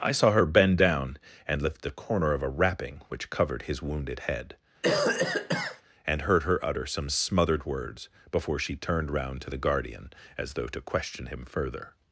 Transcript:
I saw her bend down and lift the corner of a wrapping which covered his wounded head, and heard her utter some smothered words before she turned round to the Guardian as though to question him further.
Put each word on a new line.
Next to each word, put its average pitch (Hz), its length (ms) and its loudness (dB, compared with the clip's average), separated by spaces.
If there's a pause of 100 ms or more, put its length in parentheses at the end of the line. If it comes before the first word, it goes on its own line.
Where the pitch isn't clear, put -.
I 135 100 0
saw 120 180 6
her 104 160 6
bend 95 320 6
down 73 400 4 (280)
and 73 140 -2
lift 73 220 -2
the - 80 -6
corner 82 420 0
of 69 80 -2
a 67 80 -2
wrapping 73 600 -2
which - 200 -8
covered 71 340 0
his 73 200 -4
wounded 71 380 -4
head, 65 340 -6 (1500)
and 76 160 -2
heard 90 200 4
her 92 200 0
utter 69 220 -2
some 71 240 -4
smothered 80 560 2
words 64 460 -8 (200)
before 80 280 0
she 69 180 -4
turned 80 340 -2
round 65 300 -4
to 69 100 -10
the 67 60 -4
Guardian 65 560 -2 (240)
as - 160 -6
though 62 160 -4
to - 140 -8
question - 440 -4
him 62 200 -10
further. - 480 -6 (180)